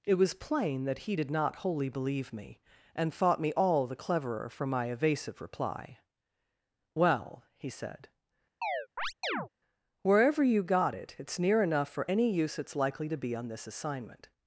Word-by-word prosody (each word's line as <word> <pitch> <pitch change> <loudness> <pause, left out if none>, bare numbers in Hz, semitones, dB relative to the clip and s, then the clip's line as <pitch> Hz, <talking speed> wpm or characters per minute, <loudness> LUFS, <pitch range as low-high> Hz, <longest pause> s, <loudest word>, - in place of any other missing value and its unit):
It 195 - +4
was 185 -2 +4
plain 190 - -2
that 135 -1 -2
he 210 - -3
'did 155 -6 -1
not 155 +4 -1
wholly 155 -8 -1
believe 135 -1 -3
me 105 -3 -12 0.3
and 160 -1 -1
thought 175 -1 +3
me 150 -1 +1
all 160 -9 +3
the 130 0 -8
cleverer 125 -12 -2
for 140 +4 -5
my 125 -2 -1
evasive 145 +4 -1
reply. - - -7 1.0
"Well," - - +2
he - - -9
said, - - -11 1.9
"wherever 235 +10 +6
you 225 -6 +5
got 185 0 +3
it, - - -12
it's 135 +7 -7
near 200 +5 +5
enough 150 -6 +2
for 140 - -4
any 230 +6 +3
use 160 -5 0
it's 150 - -7
likely 140 +3 -1
to 160 0 -3
be 125 -3 -4
on 120 +1 -6
this 110 0 -10
assignment. 120 +2 -8
150 Hz, 165 wpm, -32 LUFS, 135-185 Hz, 1.9 s, wherever